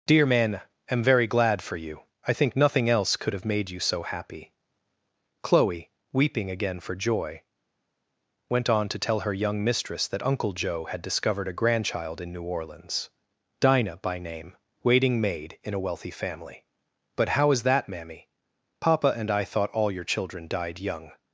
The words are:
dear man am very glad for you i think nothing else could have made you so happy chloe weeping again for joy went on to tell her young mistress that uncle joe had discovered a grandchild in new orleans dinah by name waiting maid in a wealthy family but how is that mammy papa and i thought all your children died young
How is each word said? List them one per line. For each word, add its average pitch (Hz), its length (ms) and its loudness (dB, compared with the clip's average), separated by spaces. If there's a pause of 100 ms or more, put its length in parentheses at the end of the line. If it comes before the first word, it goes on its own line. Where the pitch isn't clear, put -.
dear 156 200 6
man 113 360 2 (280)
am 120 140 0
very 123 240 6
glad 117 340 2
for - 160 -8
you 78 240 -8 (260)
i 123 60 0
think 131 220 2
nothing 131 340 4
else 110 260 2
could - 180 -2
have 95 120 -6
made 104 240 0
you 92 100 -8
so 85 240 -2
happy - 480 -10 (920)
chloe 101 480 2 (220)
weeping 131 380 0
again 92 300 -4
for 92 160 -6
joy 95 480 -2 (1040)
went 123 200 2
on 107 200 4
to 101 100 -6
tell 107 220 0
her 101 120 -2
young 104 300 0
mistress 107 460 -2
that - 180 -4
uncle 127 260 0
joe 85 340 -4
had 85 160 -8
discovered 95 460 -2
a 92 40 -4
grandchild 92 680 0
in 87 120 -8
new 87 100 -6
orleans 82 680 -6 (500)
dinah 120 380 4
by 90 200 -4
name 82 380 -10 (260)
waiting 123 380 4
maid 85 420 -4
in 101 120 -6
a 98 60 -2
wealthy 92 300 -6
family 85 540 -10 (500)
but 110 160 0
how 147 220 2
is 120 100 2
that 131 260 2
mammy 82 400 -12 (520)
papa 151 360 2
and 107 140 -2
i 104 140 2
thought 104 260 -2
all 107 220 0
your 90 120 -6
children 85 440 -6
died 87 320 -4
young 82 320 -6 (220)